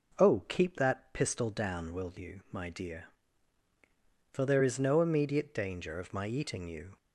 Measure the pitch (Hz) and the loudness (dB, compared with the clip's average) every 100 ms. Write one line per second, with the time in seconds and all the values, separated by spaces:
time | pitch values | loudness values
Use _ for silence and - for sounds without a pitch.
0 | _ - 190 113 - - 180 - 131 127 | _ 6 6 6 0 0 0 2 0 0
1 | _ - 139 - 117 107 104 87 82 87 | _ -2 -2 0 -4 -2 -4 -4 -6 -6
2 | 90 85 87 95 - 101 87 82 90 80 | -8 -8 -12 -14 -12 -8 -8 -8 -8 -10
3 | - _ _ _ _ _ _ _ _ _ | -14 _ _ _ _ _ _ _ _ _
4 | _ _ _ - 135 139 135 123 135 151 | _ _ _ -4 2 4 4 2 2 4
5 | 170 156 143 143 - - 98 87 80 82 | 4 2 2 0 -2 -4 -4 -6 -6 -8
6 | 90 101 104 127 151 107 87 80 87 95 | -6 -6 -4 -4 -4 -8 -8 -10 -12 -20
7 | _ | _